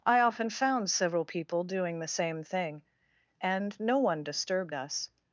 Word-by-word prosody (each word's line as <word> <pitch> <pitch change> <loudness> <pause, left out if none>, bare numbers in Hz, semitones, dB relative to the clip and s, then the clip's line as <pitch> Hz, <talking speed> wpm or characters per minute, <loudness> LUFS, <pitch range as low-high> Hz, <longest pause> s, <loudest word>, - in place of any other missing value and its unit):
I 240 +1 +7
often 230 -1 +3
found 255 -3 +1
several 175 -2 +3
people 170 +1 -3
doing 180 -3 -2
the 160 - -6
same 165 -1 -1
thing, 155 -2 -4 0.6
and 190 +2 -1
no 240 +5 +3
one 165 - +2
disturbed 160 +3 -1
us. 140 +1 -3
180 Hz, 160 wpm, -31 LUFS, 165-215 Hz, 0.6 s, I